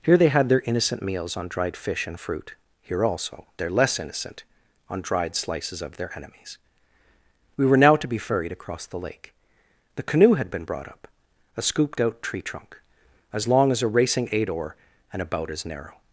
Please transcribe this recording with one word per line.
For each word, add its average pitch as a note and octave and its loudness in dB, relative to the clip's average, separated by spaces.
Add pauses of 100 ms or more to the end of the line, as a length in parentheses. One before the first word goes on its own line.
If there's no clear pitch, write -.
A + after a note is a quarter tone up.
Here F3 6
they E3+ 6
had C#3 2
their C3 4
innocent A#2 0
meals F2+ -4
on F2+ -6
dried F2+ -4
fish - -6
and E2 -12
fruit, - -8 (280)
here F#2+ -2
also - -4 (140)
their F2 -4
less A#2+ 2
innocent, - -12 (440)
on F#2+ -6
dried F2 -2
slices E2 -6
of D2+ -10
their F2 -8
enemies. - -16 (1000)
We C3+ 2
were C3 6
now D3 10
to C#3+ -6
be A#2 -4
ferried F2+ -4
across - -12
the - -8
lake. - -12 (600)
The C#3 -6
canoe G3 6
had A2+ -2
been F2 -6
brought D2+ -8
up, - -20 (480)
a A2+ -6
scooped - 0
out A#2 0
tree - -6
trunk, - -12 (560)
as G#2+ -2
long C3+ 6
as A#2+ 0
a A2+ 0
racing A#2+ 2
eight G#2+ 0
oar E2 -6 (360)
and F#2+ -4
about E2 -4
as D#2 -8
narrow. D2+ -12 (140)